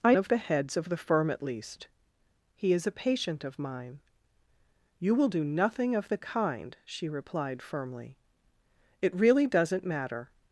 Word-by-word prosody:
I 235 +2 +9
of 195 - +1
the 240 - +5
heads 150 - -1
of 175 +1 -2
the 175 - -1
firm 155 -1 +2
at 140 - -5
least, 120 -6 -8 0.7
he 185 -2 +2
is 175 +2 0
a - - +2
patient 200 - -2
of 135 +2 -9
mine." 130 -1 -9 1.0
"You 200 +5 +3
will 280 +1 +5
do 165 -7 -1
nothing 215 - +1
of 205 -1 -2
the 210 - 0
kind," 195 - -3
she 170 -4 -6
replied 140 -3 -5
firmly. 130 -2 -9 0.8
"It 185 -1 +1
really 245 +8 +7
doesn't 185 -3 +2
matter." 130 -7 -5
170 Hz, 165 wpm, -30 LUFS, 140-210 Hz, 1.0 s, I